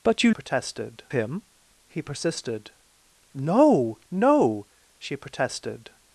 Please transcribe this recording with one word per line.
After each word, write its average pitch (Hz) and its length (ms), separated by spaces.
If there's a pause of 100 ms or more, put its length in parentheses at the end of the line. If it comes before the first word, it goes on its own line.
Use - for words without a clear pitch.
"But 220 200
you 233 80
protested 117 800
him," 131 320 (460)
he 156 140
persisted. 135 680 (640)
"No, 156 640 (120)
no," 185 560 (320)
she - 180
protested. 117 760 (240)